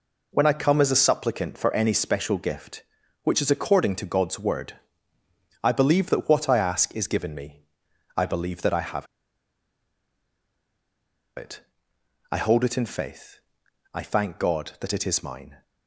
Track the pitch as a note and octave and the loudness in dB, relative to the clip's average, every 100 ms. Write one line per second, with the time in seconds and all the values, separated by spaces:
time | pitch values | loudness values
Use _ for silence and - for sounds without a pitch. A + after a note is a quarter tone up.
0 | _ _ _ - D3 D3 - D3 C#3 B2+ | _ _ _ 2 4 4 2 4 4 4
1 | - A2 A#2+ - E2+ - A#2 G#2+ A2 G#2 | 2 2 -2 -2 -6 0 0 2 2 0
2 | - G2+ - F#2+ F2 C#2+ - - _ _ | 0 -2 0 -2 -2 -6 -12 -20 _ _
3 | _ _ - - C#3 C#3+ - G3+ A#2 F#2 | _ _ -2 0 0 -2 2 2 2 -2
4 | F#2 F#2+ F2+ - G#2 C#2+ C2+ - _ _ | -2 0 0 -2 -2 -4 -6 -16 _ _
5 | _ _ _ _ _ _ B2 B2 C3+ F3+ | _ _ _ _ _ _ 0 2 4 4
6 | F#3 - - D3 - A#2+ F#2 F#2 - A2 | 2 0 4 2 4 2 2 0 -2 -4
7 | - G2 E2+ D2+ D2 - _ _ _ _ | -4 -2 -4 -8 -12 -16 _ _ _ _
8 | _ - F#2 F2 F2+ F2 G2 E2+ E2 D2 | _ -2 0 -2 -4 -2 -2 -2 -4 -8
9 | - _ _ _ _ _ _ _ _ _ | -10 _ _ _ _ _ _ _ _ _
10 | _ _ _ _ _ _ _ _ _ _ | _ _ _ _ _ _ _ _ _ _
11 | _ _ _ B1 A#1 - _ _ _ _ | _ _ _ -16 -14 -18 _ _ _ _
12 | _ _ _ E2+ G#2+ A#2 A#2+ - A#2 - | _ _ _ -4 2 2 2 -2 -4 -6
13 | C2+ - - - _ _ _ _ _ F2+ | -8 -12 -20 -20 _ _ _ _ _ -12
14 | E2 G#2+ G2+ E2 F#2+ D#2+ D2+ - - G2+ | -2 -2 -2 -2 -2 -2 -6 -10 -6 -4
15 | F#2+ - C#2+ C2 C#2 C#2+ _ _ | -4 -4 -6 -12 -16 -20 _ _